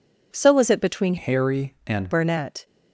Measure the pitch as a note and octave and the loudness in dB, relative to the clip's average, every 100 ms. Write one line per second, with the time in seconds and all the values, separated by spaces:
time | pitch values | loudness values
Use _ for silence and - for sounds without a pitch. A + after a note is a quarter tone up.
0 | _ _ _ - C#4+ C#4 A#3+ G#3 F#3 - | _ _ _ 2 4 4 2 0 0 -2
1 | F#3 F3 - C3 C3 C3+ C#3 _ - G#2 | -4 -2 -2 0 0 -2 -6 _ -6 -4
2 | F#2 E3 E3 E3 - - - _ _ | -2 -2 0 -2 -6 -12 -20 _ _